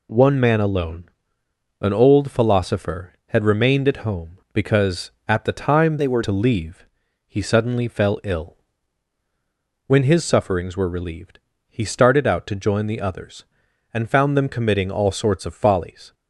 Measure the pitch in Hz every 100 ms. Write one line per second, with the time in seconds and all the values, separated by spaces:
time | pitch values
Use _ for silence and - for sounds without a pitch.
0 | _ 113 135 139 120 110 104 95 82 85
1 | 87 _ _ _ _ _ _ _ 98 101
2 | 131 143 139 - 110 98 90 95 - 90
3 | 90 _ _ 113 104 104 123 139 135 135
4 | 110 92 82 90 _ 113 - 107 98 87
5 | - _ - 110 - - - 151 160 151
6 | 143 123 110 98 123 104 80 - _ _
7 | _ _ _ 107 95 117 117 120 120 -
8 | 101 104 104 85 78 _ _ _ _ _
9 | _ _ _ _ _ _ _ _ - 139
10 | 131 170 - 117 - 92 90 90 92 87
11 | 87 82 87 _ _ _ _ - 107 -
12 | 127 139 127 - - 98 107 101 107 110
13 | 95 87 - - _ _ _ _ _ 113
14 | 113 139 143 139 139 123 113 98 92 95
15 | 104 - 110 95 - - 107 95 - -
16 | - _